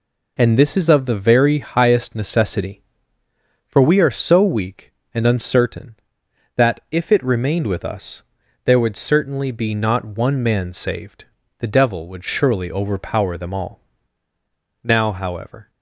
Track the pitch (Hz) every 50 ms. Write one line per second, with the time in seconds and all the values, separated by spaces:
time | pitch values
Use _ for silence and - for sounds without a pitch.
0 | _ _ _ _ _ _ _ - 120 117 113 117 147 - - 196 170 160 156 143
1 | 135 127 113 101 98 117 120 127 139 147 151 147 - - - 127 123 120 120 120
2 | - - - 110 104 - - 117 110 - - 107 92 95 101 _ _ _ _ _
3 | _ _ _ _ _ _ _ _ _ _ _ _ _ _ _ 143 131 143 185 196
4 | 180 139 - - - - 170 185 208 196 139 107 90 92 - - _ _ _ _
5 | _ _ _ 117 110 120 123 120 - - - 127 120 120 - - 101 113 113 _
6 | _ _ _ _ _ _ _ _ _ _ _ - 120 117 117 - _ _ - 170
7 | 165 - 147 127 131 127 123 117 127 139 160 175 147 107 92 85 - 92 87 92
8 | - - - - _ _ _ _ _ _ _ _ _ - 127 123 117 113 101 -
9 | - - 151 151 - 131 139 139 139 135 120 110 113 107 107 107 107 110 117 120
10 | - 110 101 101 117 135 143 131 120 117 110 98 92 90 87 - - 92 87 90
11 | 95 104 _ _ - _ _ _ _ _ _ _ - 107 104 131 135 120 98 85
12 | 80 87 92 92 - - - - 147 135 113 92 90 87 90 98 101 101 101 95
13 | - - - 110 104 92 87 87 90 90 95 95 90 95 110 _ _ _ _ _
14 | _ _ _ _ _ _ _ _ _ _ _ _ _ _ _ _ _ 117 113 113
15 | 110 107 98 92 92 90 87 85 - - - 113 - _ _ _